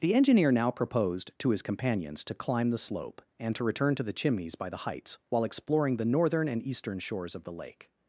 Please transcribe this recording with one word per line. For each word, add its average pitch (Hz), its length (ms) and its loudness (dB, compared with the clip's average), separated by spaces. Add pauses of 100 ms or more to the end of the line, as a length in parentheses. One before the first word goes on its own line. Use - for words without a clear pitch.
The 175 140 2
engineer 233 360 8
now 120 200 4
proposed 98 680 0
to 135 100 0
his 104 120 2
companions 95 600 -2
to - 100 -8
climb 120 360 -2
the 117 80 0
slope, 82 440 -6 (160)
and 113 200 -4
to 120 80 -2
return 139 300 2
to 131 80 -4
the 104 100 -4
Chimneys 90 420 -2
by 92 140 -8
the 95 180 -10
heights, - 300 -8 (100)
while 117 160 0
exploring 143 540 0
the 113 80 -2
northern 160 420 2
and 117 160 -2
eastern 107 360 -6
shores 90 360 -6
of 85 80 -10
the 87 80 -12
lake. 80 380 -14 (180)